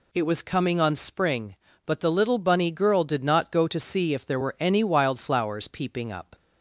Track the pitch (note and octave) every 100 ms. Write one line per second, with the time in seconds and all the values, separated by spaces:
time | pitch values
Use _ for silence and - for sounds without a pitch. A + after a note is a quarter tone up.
0 | _ F3+ D#3+ E3+ - F#3+ F3+ F3 D#3 D3+
1 | - - F3+ B2+ G#2 F#2+ _ _ - D#3
2 | E3+ E3+ G#3+ B3 F#3 F3 F3 E3 G#3 G3
3 | D#3 D3 C3+ D#3+ - E3+ E3 E3 - F#3+
4 | E3+ C3+ - C3 C3 - F3 G3+ A3 D3+
5 | C3+ B2 - C3 G#2+ G#2 - - C3 B2
6 | A#2 F#2 - - _ _